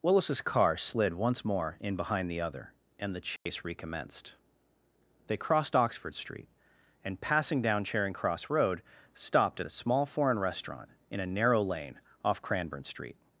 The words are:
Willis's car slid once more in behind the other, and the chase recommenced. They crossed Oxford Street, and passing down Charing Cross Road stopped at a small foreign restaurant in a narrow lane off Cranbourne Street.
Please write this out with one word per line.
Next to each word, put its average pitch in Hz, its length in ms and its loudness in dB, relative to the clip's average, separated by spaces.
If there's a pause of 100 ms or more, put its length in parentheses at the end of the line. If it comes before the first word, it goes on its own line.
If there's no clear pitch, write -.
Willis's 175 380 4
car 90 360 4
slid 101 360 2
once 113 320 0
more 90 340 -2
in 101 160 -2
behind 90 360 -2
the 85 100 -2
other, 78 320 -6 (240)
and 98 180 -4
the 90 60 -6
chase - 420 -6
recommenced. 80 720 -8 (920)
They 107 100 0
crossed 156 380 0
Oxford 117 400 2
Street, - 320 -10 (580)
and 95 160 -6
passing 151 400 2
down 107 220 2
Charing 101 300 -2
Cross - 360 -2
Road 110 320 2 (320)
stopped - 460 2
at 85 80 -4
a - 100 -8
small 135 300 0
foreign 135 320 0
restaurant 87 500 -6 (220)
in 104 80 -4
a 92 80 -2
narrow 110 340 4
lane 82 380 -4 (260)
off 104 160 2
Cranbourne 78 420 -4
Street. - 320 -10 (240)